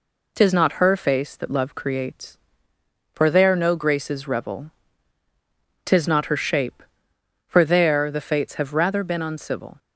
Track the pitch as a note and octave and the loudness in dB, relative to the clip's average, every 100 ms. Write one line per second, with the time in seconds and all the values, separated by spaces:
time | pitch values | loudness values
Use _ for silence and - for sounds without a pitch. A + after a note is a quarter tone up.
0 | _ _ _ - G3+ F3+ D#3+ - F#3 F#3+ | _ _ _ 2 2 4 2 2 2 2
1 | - C3+ C#3+ - - C#3 C3 - C#3 C3 | 0 -2 -4 -10 -4 -4 -4 -6 -6 -4
2 | C3 - - _ _ _ _ _ _ _ | -6 -10 -20 _ _ _ _ _ _ _
3 | _ - D#3 E3+ F#3+ F3+ E3+ E3+ D3+ C#3+ | _ 0 4 6 4 4 0 0 0 0
4 | - C#3 C#3 A#2+ A#2 G2+ D#3 _ _ _ | -2 -8 -4 -4 -4 -10 -12 _ _ _
5 | _ _ _ _ _ _ _ _ - F3+ | _ _ _ _ _ _ _ _ 0 0
6 | D#3 D3+ - D3 - D3+ B2 _ _ _ | 2 0 0 -4 -2 -2 -4 _ _ _
7 | _ _ _ _ _ F3 D#3 F3+ E3+ D3 | _ _ _ _ _ 2 4 4 2 2
8 | D3 D3 - D3+ C3+ - C#3 D3 F3+ G3+ | -2 -6 -2 -2 -2 -6 -4 0 0 -2
9 | F3+ E3+ D#3+ D#3 - A#2 G#2 - _ | -4 -4 -4 -8 -8 -8 -8 -20 _